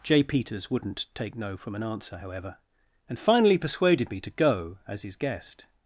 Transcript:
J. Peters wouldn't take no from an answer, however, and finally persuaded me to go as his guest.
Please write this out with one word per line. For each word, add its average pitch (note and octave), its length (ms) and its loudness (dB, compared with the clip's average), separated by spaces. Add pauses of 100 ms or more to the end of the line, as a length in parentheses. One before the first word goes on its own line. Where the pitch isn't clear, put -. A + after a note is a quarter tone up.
J. D3+ 200 4
Peters A#2 460 -4
wouldn't G#2 460 -4
take G#2+ 200 -8
no G2+ 220 -8
from G2+ 180 -10
an A2 80 -6
answer, G#2+ 360 -8
however, F#2 400 -10 (500)
and A#2+ 100 -8
finally G#3+ 400 6
persuaded E3+ 540 2
me F#2+ 120 -8
to - 100 -10
go F#2+ 560 0
as G2+ 160 -8
his G2 140 -10
guest. - 500 -8 (180)